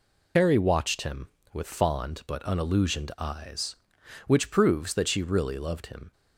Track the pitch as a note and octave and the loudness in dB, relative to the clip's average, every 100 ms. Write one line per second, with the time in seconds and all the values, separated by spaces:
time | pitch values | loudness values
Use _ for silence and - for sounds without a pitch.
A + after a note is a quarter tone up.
0 | _ _ _ F3 F3+ A2+ F#2 E2 - - | _ _ _ 4 6 4 4 2 0 -6
1 | - C#2 C2+ _ _ D#2+ - - F2 C#2+ | -6 -10 -14 _ _ -10 -10 0 0 0
2 | C2+ D#2+ - D2 - F2+ E2 G2 F#2 D#2 | -6 -10 -10 -8 -2 -2 2 2 2 -2
3 | D2 - D#2 D2 D2 C#2+ - - _ _ | -6 -8 -8 -8 -12 -8 -8 -10 _ _
4 | - - - C#3 - - G#3 D#2+ D#2 - | -20 -18 2 2 4 4 4 2 -2 -2
5 | F2+ G2 E2+ F#2+ C2+ C2+ D2+ E2+ - C2+ | 0 -2 0 0 0 -4 -4 -6 -8 -16
6 | - _ _ | -16 _ _